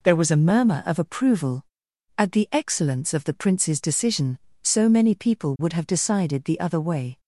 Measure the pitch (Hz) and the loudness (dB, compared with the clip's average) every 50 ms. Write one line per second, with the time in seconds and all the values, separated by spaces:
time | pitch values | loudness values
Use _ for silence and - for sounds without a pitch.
0 | _ 185 175 160 170 156 160 147 156 170 202 240 254 220 160 139 - 175 165 180 | _ 4 4 4 2 2 2 4 4 4 4 4 4 2 0 0 -2 -2 -2 -2
1 | 160 _ - - 262 262 240 170 147 131 127 135 _ _ _ _ _ _ _ _ | -4 _ -4 0 2 2 2 2 0 -4 -4 -6 _ _ _ _ _ _ _ _
2 | _ _ _ - 208 190 - 214 208 _ - 294 311 - - - 170 143 131 127 | _ _ _ -2 -2 0 0 -2 0 _ -2 -2 -2 -2 -4 -2 -2 -2 -2 -2
3 | 151 - - 147 - - 151 _ - 202 185 180 - 165 156 143 - 160 143 - | -4 -4 -4 -4 -4 -4 -6 _ 0 0 0 0 0 -2 -2 -2 -2 -4 -4 -2
4 | - 233 220 - 143 131 127 - - - - _ - - - 220 214 226 226 226 | -2 -2 -2 -2 -2 -4 -4 -8 -12 -20 -20 _ -4 -2 0 2 4 4 4 4
5 | 226 226 202 _ - 233 226 _ - 147 135 131 151 170 160 170 156 - 190 160 | 4 2 2 _ 0 -2 -2 _ -2 -4 -2 -2 -4 -2 -2 -4 -2 -2 -2 -2
6 | - - 208 202 185 143 143 135 139 - 160 - 175 170 175 165 156 175 170 143 | 0 0 0 0 0 0 -2 -4 -2 -4 -4 -2 -2 -2 -2 -2 -2 -2 -4 -4
7 | 127 123 127 _ _ | -6 -8 -10 _ _